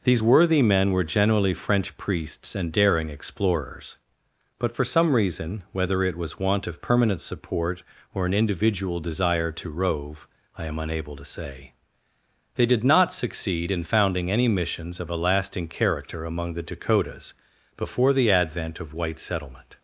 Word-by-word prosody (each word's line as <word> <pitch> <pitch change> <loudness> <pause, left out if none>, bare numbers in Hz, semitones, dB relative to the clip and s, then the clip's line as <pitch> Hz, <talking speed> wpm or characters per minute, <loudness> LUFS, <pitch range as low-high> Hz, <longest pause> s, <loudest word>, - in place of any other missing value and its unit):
These 125 -3 +4
worthy 150 +6 +6
men 100 -3 +4
were 95 0 +2
generally 105 +2 +3
French 100 -1 -1
priests 85 -6 -4
and 85 -4 -3
daring 85 -5 +3
explorers, 80 +1 -4 0.6
but 120 -1 -1
for 125 +2 -1
some 165 +3 +3
reason, 95 -3 -1
whether 95 0 0
it 90 -2 -2
was 85 -2 -6
want 95 +1 0
of 85 - -8
permanent 120 -7 +2
support 85 +2 -4 0.3
or 95 -2 -1
an 95 - -1
individual 100 -4 +1
desire 85 0 0
to 85 - -7
rove, 75 -4 -3 0.3
I 80 - -7
am 80 0 -5
unable 80 -2 -5
to 70 0 -14
say, 70 -2 -9 0.8
they 120 -1 +4
did 120 -2 +2
not 180 +6 +5
succeed 95 - -2
in 85 -3 -1
founding 95 -1 +1
any 120 +3 +3
missions 85 -3 -2
of 85 - -6
a 85 - -3
lasting 90 0 0
character 80 0 -2
among 85 0 -4
the 85 - -5
Dakotas - - -2 0.4
before 130 +2 +2
the 125 -5 +4
advent 85 -2 0
of 80 -3 -9
white 80 -1 -4
settlement. 75 -7 -6
90 Hz, 160 wpm, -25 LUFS, 80-105 Hz, 0.8 s, worthy